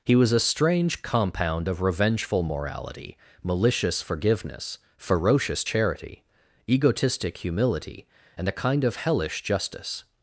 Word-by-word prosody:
He 125 - +5
was 125 -2 +6
a 115 - +5
strange 170 +6 +3
compound 90 -7 -1
of 95 -1 -3
revengeful 100 +1 +1
morality, 75 -3 -7 0.3
malicious 90 +7 +1
forgiveness, 105 - -2 0.2
ferocious - - +2
charity, - - -2 0.5
egotistic 130 - +2
humility, 90 - -2 0.3
and 90 - -5
a 100 - 0
kind 130 +5 0
of 120 -1 +1
hellish 150 - -2
justice. - - -3
110 Hz, 115 wpm, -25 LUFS, 90-125 Hz, 0.5 s, was